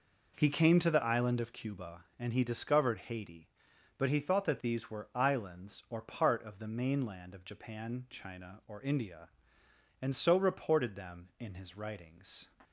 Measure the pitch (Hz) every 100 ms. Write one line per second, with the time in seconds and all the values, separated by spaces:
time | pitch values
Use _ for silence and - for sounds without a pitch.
0 | _ _ _ - 151 - 160 175 165 151
1 | 117 120 123 120 117 - 107 95 87 87
2 | - - 120 120 120 117 - 147 131 104
3 | - 113 90 82 80 _ _ _ _ _
4 | 135 147 147 196 196 135 120 117 - 107
5 | 98 123 135 135 98 87 98 - _ 113
6 | - - 156 117 110 98 110 113 127 143
7 | 120 92 90 92 - 98 - 110 113 123
8 | 127 - 98 92 90 104 - 104 139 143
9 | 104 82 82 _ _ _ _ _ _ _
10 | 135 131 - 185 190 185 - 156 120 98
11 | 90 87 87 _ 113 92 92 98 107 104
12 | 82 85 98 - - _ -